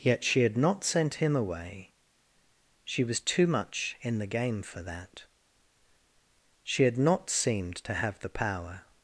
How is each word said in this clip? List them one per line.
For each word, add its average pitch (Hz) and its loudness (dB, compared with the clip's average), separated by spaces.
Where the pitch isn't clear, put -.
Yet 123 4
she - 4
had 113 4
not 165 2
sent 160 0
him 151 0
away. 92 -6
She - -2
was 117 0
too - 4
much - -2
in 117 -2
the 107 -2
game 110 -2
for - -12
that. 87 -12
She - 2
had 120 4
not 156 2
seemed 95 -2
to 110 -4
have 104 -2
the 107 -8
power. 92 -6